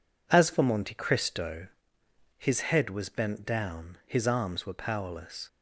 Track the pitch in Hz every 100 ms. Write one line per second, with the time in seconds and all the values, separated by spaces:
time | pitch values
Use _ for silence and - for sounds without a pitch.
0 | _ _ _ 170 165 - 131 107 98 -
1 | - 127 - - 82 80 95 _ _ _
2 | _ _ _ _ - 123 - 160 107 98
3 | 95 - 107 104 101 113 98 82 85 90
4 | _ 127 113 123 98 87 - 90 - 107
5 | 92 82 85 - - _